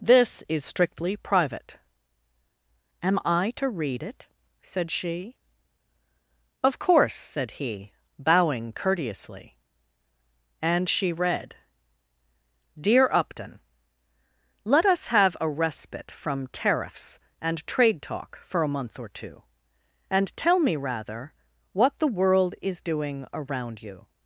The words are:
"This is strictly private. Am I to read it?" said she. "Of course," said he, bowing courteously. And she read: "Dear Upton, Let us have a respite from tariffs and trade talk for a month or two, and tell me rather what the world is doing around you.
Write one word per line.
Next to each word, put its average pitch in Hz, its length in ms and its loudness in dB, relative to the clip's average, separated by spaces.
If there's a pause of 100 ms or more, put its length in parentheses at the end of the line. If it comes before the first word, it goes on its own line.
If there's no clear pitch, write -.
"This 240 460 6
is 156 160 0
strictly 180 540 0
private. - 580 -2 (1300)
Am 190 240 2
I 170 320 2
to 269 100 -2
read 147 340 -2
it?" - 260 -12 (340)
said 175 280 -4
she. 180 460 -6 (1300)
"Of 269 160 2
course," 285 380 4
said - 420 -6
he, 104 320 -6 (260)
bowing 143 560 2
courteously. 131 840 -6 (1040)
And 175 260 0
she 175 240 0
read: 170 440 -4 (1200)
"Dear 233 300 4
Upton, 110 480 -4 (1040)
Let 277 220 4
us 370 240 2
have 196 320 4
a 160 80 0
respite 151 640 -4
from 135 360 -4
tariffs - 680 -2 (220)
and 165 260 -4
trade 226 340 2
talk - 440 -10
for 170 180 0
a 143 120 0
month 131 260 -6
or 110 80 -8
two, - 340 -12 (680)
and 196 280 0
tell 359 240 2
me 202 160 2
rather 123 560 -6 (400)
what 233 260 2
the 285 140 2
world 185 500 4
is 190 200 -4
doing 147 520 -4
around 127 480 -6
you. 98 280 -12 (160)